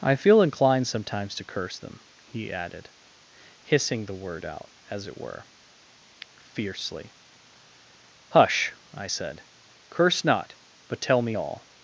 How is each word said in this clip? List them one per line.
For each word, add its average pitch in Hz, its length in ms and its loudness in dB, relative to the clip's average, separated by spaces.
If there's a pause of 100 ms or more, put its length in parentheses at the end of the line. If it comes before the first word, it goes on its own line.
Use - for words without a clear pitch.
I 135 140 4
feel 208 260 8
inclined 131 460 4
sometimes 101 480 -6
to - 80 -10
curse - 340 -8
them,' - 240 -16 (260)
he 110 260 -10
added, 87 360 -10 (760)
hissing 123 420 0
the 98 80 -10
word 87 320 -10
out, 78 240 -12 (200)
as 101 160 -8
it - 120 -14
were, - 280 -12 (1080)
fiercely.' 98 580 -8 (1160)
Hush,' - 420 4 (220)
I 98 140 -10
said,' 80 360 -8 (480)
curse 175 340 2
not, 127 300 0 (340)
but - 140 -6
tell 127 200 4
me 113 160 -2
all.' 78 320 -6 (160)